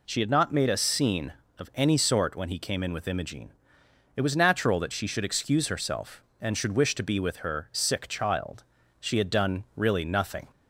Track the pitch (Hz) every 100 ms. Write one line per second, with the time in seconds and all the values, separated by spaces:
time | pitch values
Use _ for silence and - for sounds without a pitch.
0 | - 123 107 143 165 147 131 98 - -
1 | 135 92 71 - _ - 92 - 143 151
2 | - 117 82 - 90 92 - 95 92 82
3 | 95 92 80 71 55 - _ _ _ _
4 | _ - 139 147 175 180 123 90 85 -
5 | 107 - 98 - - 147 147 90 - 57
6 | - - _ _ 113 104 110 98 143 -
7 | 98 98 90 - 87 76 - - - -
8 | - - 107 85 - - _ _ _ _
9 | - 113 95 107 98 92 - - 107 95
10 | 80 98 95 - - _